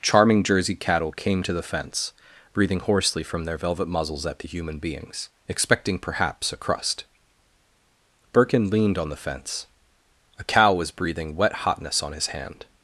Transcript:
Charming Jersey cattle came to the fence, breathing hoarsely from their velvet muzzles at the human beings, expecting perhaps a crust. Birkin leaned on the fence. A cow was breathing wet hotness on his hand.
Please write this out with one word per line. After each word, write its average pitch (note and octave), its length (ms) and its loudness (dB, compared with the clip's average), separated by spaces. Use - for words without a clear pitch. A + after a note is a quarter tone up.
Charming G#2+ 400 6
Jersey F#2+ 320 2
cattle E2 380 0
came F#2+ 320 -2
to F#2 100 -4
the E2+ 80 -2
fence, - 500 -6
breathing F#2+ 260 2
hoarsely F#2+ 420 0
from E2 240 -6
their E2 120 -4
velvet F2 300 -2
muzzles D#2 380 -2
at D2+ 140 -6
the - 80 -12
human D#2+ 320 -8
beings, - 500 -8
expecting - 520 2
perhaps - 520 -4
a - 60 -12
crust. - 480 -4
Birkin A#2+ 380 4
leaned G#2+ 260 4
on D#2+ 120 -4
the D2 80 -8
fence. - 500 -8
A - 40 -12
cow G#2+ 300 6
was E2+ 160 -2
breathing D#2+ 460 -6
wet G2 180 2
hotness - 500 -2
on D2 100 -8
his D2+ 160 -6
hand. - 360 -12